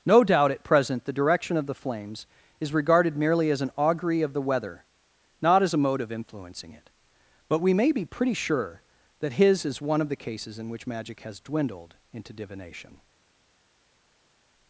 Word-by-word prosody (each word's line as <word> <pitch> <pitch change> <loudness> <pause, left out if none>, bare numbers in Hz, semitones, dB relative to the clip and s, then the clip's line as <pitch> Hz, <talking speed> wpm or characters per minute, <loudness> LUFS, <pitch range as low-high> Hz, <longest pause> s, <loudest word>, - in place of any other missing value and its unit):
No 230 +7 +9
doubt 145 - +4
at - - -8
present 135 -5 +2
the 140 - -5
direction 165 +5 +1
of 150 -2 -2
the 140 - -6
flames 110 -4 -9 0.3
is 155 -1 -6
regarded 165 +1 +4
merely 155 +1 +2
as 140 -1 -2
an 135 - -3
augury 165 +2 +1
of 150 -3 -2
the 145 - -2
weather, 130 -6 -4 0.6
not 180 +4 +6
as 180 -3 +1
a 145 -2 +3
mode 135 -1 0
of 115 -2 -7
influencing 105 -5 -12
it. - - -25 0.6
But 155 +2 +1
we 185 +1 +3
may 235 +11 +4
be 260 - -4
pretty 250 -1 -2
sure - - -3 0.4
that 150 -1 -5
his 195 -3 +4
is 145 0 -5
one 155 +1 0
of 155 - -1
the 140 - -4
cases 110 -2 -10
in 115 0 -10
which 115 0 -11
magic 115 -1 -9
has 105 -3 -13
dwindled 105 - -6 0.2
into - - -14
divination. 95 -6 -15
145 Hz, 185 wpm, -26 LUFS, 115-165 Hz, 0.6 s, No